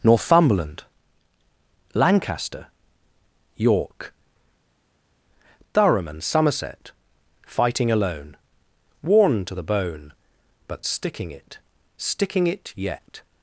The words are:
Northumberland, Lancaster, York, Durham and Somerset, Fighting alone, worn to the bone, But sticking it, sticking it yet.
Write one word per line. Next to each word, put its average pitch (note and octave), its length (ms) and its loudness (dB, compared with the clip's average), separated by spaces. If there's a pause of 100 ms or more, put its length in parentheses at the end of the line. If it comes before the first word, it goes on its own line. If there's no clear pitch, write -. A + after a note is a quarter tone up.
Northumberland, A2+ 800 4 (1080)
Lancaster, A#2 720 0 (880)
York, G#2+ 560 -2 (1600)
Durham C3 340 2
and D#2 160 -12
Somerset, - 680 -2 (520)
Fighting A#2+ 460 0
alone, E2+ 460 -2 (680)
worn D#3+ 440 4
to F2+ 100 -8
the E2+ 80 -8
bone, E2 480 -4 (560)
But - 180 -10
sticking - 460 -8
it, - 260 -18 (400)
sticking - 500 -2
it - 300 -6
yet. F#2+ 460 -8 (200)